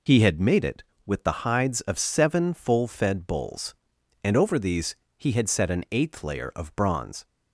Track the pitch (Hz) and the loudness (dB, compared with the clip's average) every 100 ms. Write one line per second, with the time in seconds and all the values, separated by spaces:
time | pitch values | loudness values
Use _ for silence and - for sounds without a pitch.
0 | - 131 107 78 98 196 71 - - _ | 6 6 6 4 2 2 0 -6 -20 _
1 | - 98 - - 117 120 131 117 - 98 | -6 -2 -2 -2 -2 0 0 -2 -4 -4
2 | - - 156 175 175 170 - 120 120 - | -2 2 2 2 -2 -4 0 2 0 -2
3 | 101 98 85 78 55 - - - _ _ | -2 -2 -4 -6 -6 -10 -12 -14 _ _
4 | _ _ 101 113 208 156 95 87 80 - | _ _ 0 2 2 0 0 -2 -4 -10
5 | _ _ 147 113 107 - 90 90 - 113 | _ _ -2 0 -2 0 0 0 -2 -4
6 | 160 - 78 69 64 - 78 - 101 78 | -4 -6 -8 -6 -8 -10 -10 0 0 0
7 | 52 - - _ _ | -4 -14 -18 _ _